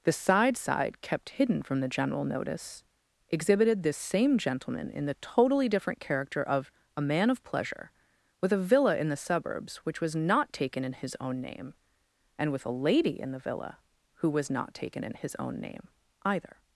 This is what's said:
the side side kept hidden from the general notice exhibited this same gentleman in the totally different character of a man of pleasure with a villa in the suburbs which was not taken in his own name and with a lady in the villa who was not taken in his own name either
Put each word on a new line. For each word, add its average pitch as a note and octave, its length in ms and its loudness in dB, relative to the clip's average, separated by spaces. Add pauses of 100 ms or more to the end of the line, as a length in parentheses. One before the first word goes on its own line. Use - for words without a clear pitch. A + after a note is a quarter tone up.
the E3 80 4
side A3 460 4
side - 440 -2
kept - 360 -6
hidden A#3 240 2
from C3+ 180 -2
the C3 80 0
general C3+ 380 -2
notice - 580 -6 (460)
exhibited G3+ 540 4
this D3+ 140 0
same B3 420 2
gentleman - 500 -4
in D3 160 -4
the C#3+ 100 -2
totally C4 540 4
different G3 300 -2
character C#3+ 420 -2
of C3+ 300 -2 (260)
a D3+ 40 -2
man D#3 280 2
of B3+ 140 0
pleasure - 480 -6 (500)
with F#3+ 100 2
a G3+ 60 4
villa G3 400 4
in D#3 120 0
the C#3+ 80 -2
suburbs - 600 -4
which - 240 -6
was D#3+ 140 -2
not F#3 360 2
taken C3+ 320 -4
in C3 100 -6
his - 260 -8
own B2+ 200 -4
name - 360 -12 (600)
and D3+ 160 -2
with C3+ 140 -6
a A#2 60 -2
lady D3+ 500 2
in C3 100 -6
the C3 80 -8
villa - 380 -6 (380)
who E3 160 0
was D3 180 0
not C3 240 -2
taken - 300 -8
in - 100 -8
his - 220 -8
own C3 240 -6
name - 300 -12 (340)
either - 380 -4 (140)